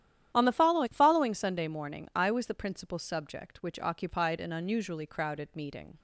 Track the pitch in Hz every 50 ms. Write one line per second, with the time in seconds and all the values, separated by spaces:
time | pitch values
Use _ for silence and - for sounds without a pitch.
0 | _ _ _ _ _ _ - 247 240 254 240 - 320 330 339 339 269 226 - -
1 | 285 311 330 330 285 233 202 - - 190 185 175 165 156 156 151 147 143 151 160
2 | 160 - _ 175 180 202 226 247 233 - 208 - - 202 190 - - - 180 170
3 | - - 175 160 147 - - - - - _ - - 175 - - - 165 165 -
4 | - 170 - 185 170 160 165 175 175 170 165 165 175 190 220 233 196 - 170 156
5 | 156 - - - 156 151 151 151 147 - _ 160 147 143 143 110 76 - - -